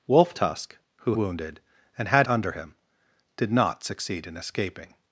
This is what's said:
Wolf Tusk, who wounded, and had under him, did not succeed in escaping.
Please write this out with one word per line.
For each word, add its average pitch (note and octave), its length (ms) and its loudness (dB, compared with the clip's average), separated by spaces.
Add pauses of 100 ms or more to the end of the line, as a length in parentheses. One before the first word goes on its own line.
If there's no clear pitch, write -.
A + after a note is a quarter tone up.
Wolf E3 280 6
Tusk, - 440 -4 (200)
who A2 180 0
wounded, E2+ 460 -4 (360)
and A2+ 120 -6
had C#3 200 4
under G#2+ 260 0
him, D#2+ 220 -14 (640)
did G#2 140 -2
not A#2 320 2
succeed F#2 440 -8
in E2 100 -12
escaping. - 580 -8 (160)